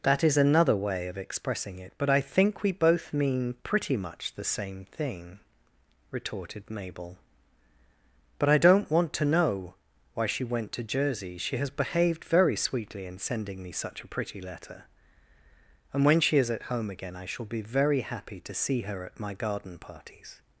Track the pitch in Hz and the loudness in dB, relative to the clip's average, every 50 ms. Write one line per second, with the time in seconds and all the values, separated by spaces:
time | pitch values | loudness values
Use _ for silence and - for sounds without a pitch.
0 | - 143 139 - - 156 135 143 139 143 147 165 170 147 113 98 98 104 95 90 | 4 4 4 4 4 4 6 6 6 6 6 6 6 6 4 2 2 0 0 -2
1 | 90 90 87 95 92 _ - - - 131 120 - - 104 92 90 92 - _ _ | -2 -4 -6 -8 -8 _ -10 -6 -4 -4 -4 -4 -6 -8 -8 -10 -12 -14 _ _
2 | 143 139 139 143 139 - - 190 196 208 202 - - 196 180 - 165 165 170 170 | 2 4 4 2 2 2 4 4 4 4 2 0 -2 -2 2 4 6 6 6 4
3 | - - - 147 143 139 131 127 123 123 123 _ _ - - 208 - - 135 107 | 0 -4 -2 0 2 2 2 0 -2 -2 -4 _ _ -2 -2 -2 0 0 -2 -2
4 | 92 85 - - - - _ - 101 - - - 101 98 95 95 98 _ - - | -2 -6 -8 -8 -10 -10 _ -6 -4 -4 -4 -4 -4 -6 -8 -10 -12 _ -6 -4
5 | 151 135 101 87 87 87 95 101 _ _ _ _ _ _ _ _ _ _ _ _ | -4 -4 -4 -8 -10 -14 -16 -18 _ _ _ _ _ _ _ _ _ _ _ _
6 | _ _ - 123 - - - 98 87 - - 104 - - 110 107 95 92 87 90 | _ _ -10 -8 -6 -6 -6 -6 -8 -8 -12 -14 -10 -8 -8 -8 -8 -8 -8 -10
7 | 87 87 90 - _ _ _ _ _ _ _ _ _ _ _ _ _ _ _ _ | -12 -12 -12 -18 _ _ _ _ _ _ _ _ _ _ _ _ _ _ _ _
8 | _ _ _ _ _ _ _ _ 147 143 151 143 156 175 185 202 - - 160 165 | _ _ _ _ _ _ _ _ 2 4 4 8 8 8 8 8 4 2 2 2
9 | 175 151 - - 156 143 151 175 170 127 101 98 92 87 - _ _ _ _ _ | 2 0 -2 0 2 2 4 4 2 2 0 -2 -6 -10 -14 _ _ _ _ _
10 | _ _ _ 113 113 107 - - 131 117 120 117 110 101 - - 117 107 - 135 | _ _ _ -2 -2 -2 -2 -4 -4 -2 -2 -4 -4 -6 -8 -8 -8 -4 -2 -2
11 | 143 143 123 101 101 90 90 87 - - - 123 143 135 - - 135 - - 170 | -2 -2 -2 -4 -8 -10 -8 -6 -6 -4 -2 -2 -4 -4 -2 -2 -4 0 2 2
12 | 175 175 165 165 - - 160 175 190 151 110 - - - - 123 107 - - 101 | 2 2 2 -2 -2 2 4 6 6 6 4 0 -2 -2 -2 -4 -4 -4 -8 -8
13 | 95 90 92 92 - - 127 110 107 101 95 95 92 90 87 - - 98 - - | -8 -8 -8 -8 -6 -4 -4 -4 -4 -6 -8 -8 -10 -8 -6 -6 -6 -6 -8 -12
14 | - - - - 113 - - 101 90 92 87 - - - 95 95 - _ _ _ | -14 -6 -6 -6 -6 -6 -8 -10 -10 -10 -10 -12 -12 -14 -16 -16 -16 _ _ _
15 | _ _ _ _ _ _ _ _ _ - _ _ _ _ _ _ _ _ - 139 | _ _ _ _ _ _ _ _ _ -20 _ _ _ _ _ _ _ _ 0 4
16 | 139 147 156 165 160 - 156 143 123 117 117 - - - 127 117 110 104 95 - | 6 6 6 6 4 4 4 4 4 2 -2 -6 -4 -6 -4 -4 -4 -6 -6 -8
17 | 98 90 90 90 92 90 - - 117 104 120 113 101 107 120 135 143 151 147 135 | -10 -10 -10 -10 -10 -10 -8 -8 -8 -6 -6 -6 -6 -2 0 0 2 2 2 0
18 | 113 - 127 101 - - 104 87 - - 98 - - - 135 123 95 101 101 92 | 0 -4 -8 -8 -8 -10 -12 -12 -10 -8 -6 -4 -2 0 0 -2 -2 -4 -6 -6
19 | 90 95 _ - 104 101 101 - - 107 104 101 - 95 87 87 - - 85 78 | -8 -10 _ -8 -8 -8 -6 -4 -4 -4 -4 -4 -6 -10 -14 -14 -14 -16 -16 -16
20 | - - - - - - - - _ _ _ _ | -16 -20 -20 -18 -20 -20 -20 -20 _ _ _ _